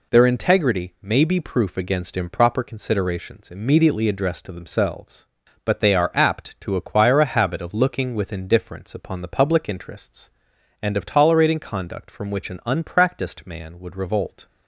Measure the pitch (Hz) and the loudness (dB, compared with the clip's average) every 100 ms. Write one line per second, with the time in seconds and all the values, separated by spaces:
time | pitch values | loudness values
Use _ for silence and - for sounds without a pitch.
0 | _ 120 123 123 - 190 147 95 90 _ | _ 4 4 2 2 2 2 -2 -6 _
1 | 98 117 160 180 - - 101 - 92 92 | -2 2 2 0 0 0 0 -2 -2 -4
2 | 87 92 87 - 120 - - 110 - 104 | -2 -6 -6 2 2 2 -8 -12 -2 -2
3 | 90 87 - 85 - 92 117 156 156 107 | 0 -4 -8 -20 -16 -6 2 4 4 2
4 | 110 98 92 85 - 85 87 - 95 - | -2 0 -4 -4 -12 -12 -4 -2 -2 -4
5 | - - _ _ _ _ - 127 107 92 | -18 -20 _ _ _ _ -4 0 2 2
6 | 87 127 139 - - - - 95 - 107 | 2 2 0 -2 -12 -14 -4 -4 0 2
7 | 113 139 143 123 92 98 87 107 127 - | 4 4 2 0 0 -2 -6 -2 -2 0
8 | 127 110 98 95 92 110 - 90 - - | -4 -4 -4 -6 0 0 0 -16 -14 -16
9 | - 92 87 - 147 165 - 95 - 92 | -10 -8 -6 0 2 2 -2 -8 -10 -16
10 | - - - _ _ _ _ _ 104 101 | -18 -20 -20 _ _ _ _ _ -2 -2
11 | - 147 156 165 160 160 - 101 87 92 | 0 4 4 6 4 2 -4 -6 -6 -10
12 | - - 101 98 - 92 120 147 160 - | -14 -10 -6 -6 -6 -8 -4 -4 0 2
13 | 180 - 90 - - 80 82 87 90 87 | 0 0 -8 -8 -14 -12 -12 -12 -12 -6
14 | 90 104 90 - - _ | -2 -2 -2 -10 -20 _